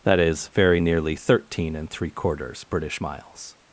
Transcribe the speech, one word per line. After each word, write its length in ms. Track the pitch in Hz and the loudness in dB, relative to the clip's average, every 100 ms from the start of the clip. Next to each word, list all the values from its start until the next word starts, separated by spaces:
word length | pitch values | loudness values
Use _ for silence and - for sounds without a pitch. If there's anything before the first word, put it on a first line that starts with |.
that 160 | - 92 | 4 4
is, 280 | 82 80 - | 4 0 -4
very 340 | - 92 87 | 2 4 4
nearly 380 | 85 82 78 | 4 2 0
thirteen 600 | 78 - 120 - - 82 | -4 2 2 2 -6 -6
and 140 | 78 78 | -6 -10
three 220 | - 82 | -8 -8
quarters 540 | - 90 78 64 65 | -4 -4 -4 -8 -12
British 380 | - 82 76 - | -6 -6 -6 -8
miles. 560 | 73 69 - - - _ _ | -8 -10 -16 -20 -20 _ _